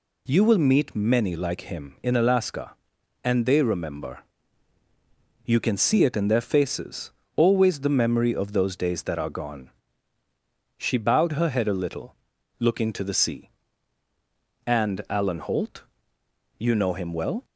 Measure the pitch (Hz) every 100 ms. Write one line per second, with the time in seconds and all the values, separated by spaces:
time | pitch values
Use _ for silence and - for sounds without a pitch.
0 | _ _ - 147 214 208 139 135 143 107
1 | 107 123 101 82 87 90 - 85 71 -
2 | 123 123 117 123 - 78 62 - _ _
3 | _ _ 120 123 117 151 123 95 80 73
4 | 67 65 _ _ _ _ _ _ _ _
5 | _ _ _ _ - 117 120 101 - 214
6 | 143 107 101 113 - 147 139 - - -
7 | - _ _ - 175 196 185 147 143 139
8 | 117 120 120 82 98 101 95 92 90 87
9 | - 85 78 73 73 73 65 _ _ _
10 | _ _ _ _ _ _ _ _ - 123
11 | 110 127 170 151 165 123 104 95 90 -
12 | 123 _ _ _ _ _ 117 - 110 101
13 | 98 95 - 67 - _ _ _ _ _
14 | _ _ _ _ _ _ - 120 107 95
15 | - 101 98 85 - 117 220 - _ _
16 | _ _ _ _ _ _ 120 110 95 90
17 | 87 82 92 208 _